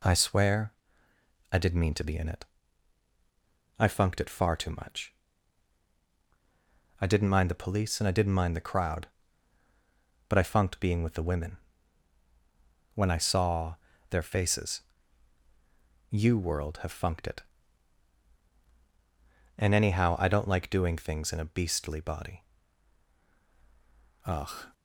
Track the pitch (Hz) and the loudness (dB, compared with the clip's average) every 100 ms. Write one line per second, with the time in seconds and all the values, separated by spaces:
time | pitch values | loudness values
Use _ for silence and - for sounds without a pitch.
0 | - 87 - 104 101 104 107 _ _ _ | 4 2 2 2 2 2 -4 _ _ _
1 | _ _ _ _ _ 92 90 85 82 78 | _ _ _ _ _ 0 2 2 0 0
2 | - 80 80 - - _ _ _ _ _ | -4 -4 -6 -8 -14 _ _ _ _ _
3 | _ _ _ _ _ _ _ - 110 - | _ _ _ _ _ _ _ 0 0 4
4 | 95 - - - 90 80 - 80 - - | 2 2 -8 0 0 0 -4 -8 -10 -12
5 | - _ _ _ _ _ _ _ _ _ | -14 _ _ _ _ _ _ _ _ _
6 | _ _ _ _ _ _ _ _ _ _ | _ _ _ _ _ _ _ _ _ _
7 | 95 104 101 98 90 85 - 104 107 - | 0 2 4 4 2 -2 -4 -4 -4 -2
8 | 104 92 101 95 87 82 - 98 85 82 | 0 2 2 2 2 -2 -2 -2 -2 -4
9 | - _ _ _ _ _ _ _ _ _ | -10 _ _ _ _ _ _ _ _ _
10 | _ _ _ 98 87 110 95 - 92 85 | _ _ _ 2 4 2 2 0 -2 0
11 | 82 - 82 90 85 92 _ _ _ _ | -2 -4 -2 -4 -4 -12 _ _ _ _
12 | _ _ _ _ _ _ _ _ _ - | _ _ _ _ _ _ _ _ _ 0
13 | 95 85 - 95 87 85 80 82 _ _ | 2 2 0 2 2 0 -4 -10 _ _
14 | _ 90 - 95 90 - - - _ _ | _ -4 -2 -2 -2 -4 -6 -10 _ _
15 | _ _ _ _ _ _ _ _ _ _ | _ _ _ _ _ _ _ _ _ _
16 | _ 104 117 113 87 76 73 - - - | _ 2 2 2 0 -2 -4 -8 -10 -4
17 | 87 82 - - - _ _ _ _ _ | -4 -2 -8 -12 -16 _ _ _ _ _
18 | _ _ _ _ _ _ _ _ _ _ | _ _ _ _ _ _ _ _ _ _
19 | _ _ _ _ _ - 104 107 104 90 | _ _ _ _ _ 0 4 6 4 4
20 | 87 85 92 104 98 92 - 98 87 82 | 2 2 2 2 2 -2 0 0 0 -2
21 | - 78 78 82 78 - 85 - - 78 | -4 -6 -6 -6 -6 -4 -2 -4 -6 -8
22 | 78 78 - 92 _ _ _ _ _ _ | -8 -10 -10 -16 _ _ _ _ _ _
23 | _ _ _ _ _ _ _ _ _ _ | _ _ _ _ _ _ _ _ _ _
24 | _ _ - 78 73 - - _ | _ _ -8 -6 -6 -14 -18 _